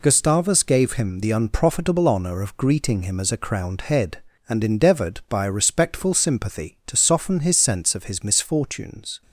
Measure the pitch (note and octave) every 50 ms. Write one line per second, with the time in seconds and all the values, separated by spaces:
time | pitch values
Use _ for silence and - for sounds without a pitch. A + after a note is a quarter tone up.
0 | - D3 - - - D#3+ D#3 E3+ E3+ G#3 F#3+ - - - C3+ C3 C3 A#2+ - -
1 | A2 F#2+ F#2 F#2 G#2 A2 A2 A2 A2+ G#2 - - - E3 - - E3 F3+ F3 F3
2 | F3 D#3 A2 F#2+ F2+ F2+ F2 F2+ G2+ G2 - - C3 C3 D3 D3+ - - A2+ F#2+
3 | F2+ F#2+ F#2+ F#2 F#2+ - - - - - A2+ G2 F2+ F2+ F#2+ F#2 - - D3 C#3
4 | G#2 D#2 - - - - _ _ _ - A#2 A2 A2 A2 A2 G#2+ D3+ F3 F#3+ C#3+
5 | G2+ E2+ F#2+ - - _ A#2 G2+ G2 G2+ G2 G#2 - - - - E3 - - -
6 | - F#3+ F#3 - - E3+ C3+ G#2+ - G#2 - - D#2 - _ _ _ - - E3+
7 | - - - E3 - - F#3+ F3 D3 F3+ E3+ - - - G#2 F2+ E2 - - F#2+
8 | - - G2 - - G#2 G2+ - - - D#3 D3+ C#3 - - - - - - -
9 | - - - - _ _